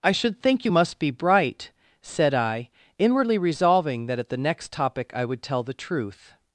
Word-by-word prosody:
"I 190 - +5
should 210 +1 -1
think 260 -2 +2
you 225 - +1
must 170 -2 +2
be 150 -3 0
bright," 175 +1 +2 0.3
said 145 -3 +1
I, 115 0 -1 0.3
inwardly 230 +2 +3
resolving 175 -7 +2
that 125 0 -3
at - - -7
the 125 - -4
next 155 +5 -3
topic 130 -3 -4
I 125 - -2
would 125 -1 -6
tell 125 -3 -3
the 135 - -8
truth. 120 - -7
150 Hz, 190 wpm, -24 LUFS, 125-185 Hz, 0.3 s, I